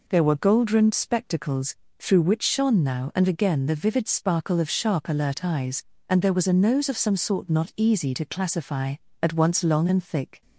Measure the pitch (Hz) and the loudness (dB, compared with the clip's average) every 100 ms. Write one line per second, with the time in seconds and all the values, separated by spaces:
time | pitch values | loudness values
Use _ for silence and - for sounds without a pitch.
0 | _ 175 151 147 196 220 226 220 214 - | _ 2 2 2 2 2 2 4 2 0
1 | - 233 _ 156 - 135 135 - - _ | -4 -4 _ -4 -2 -4 -4 -10 -20 _
2 | - 185 160 220 - - 277 208 139 127 | 2 4 4 0 -2 0 2 2 2 -2
3 | 131 - 185 165 202 147 135 156 208 254 | -4 0 0 0 0 0 0 0 0 -2
4 | 220 - 196 170 - 175 156 - 220 175 | -4 -4 -2 -2 0 -2 0 -2 -2 -2
5 | - 147 147 135 180 156 127 135 - - | -2 -2 -2 -2 -4 -2 -4 -8 -12 -20
6 | - 190 190 180 180 180 208 269 285 240 | -2 0 2 0 2 2 2 0 -2 -4
7 | 214 196 - 190 180 160 165 - 220 214 | -2 -2 -2 -4 0 -2 -2 -2 0 0
8 | 135 127 156 - 185 175 - 139 135 143 | -2 -4 -6 -4 -4 -4 -4 -4 -4 -6
9 | - - 160 160 160 175 170 151 175 190 | -14 -4 -2 2 0 2 0 0 2 0
10 | - 147 - - _ | 0 -6 -6 -14 _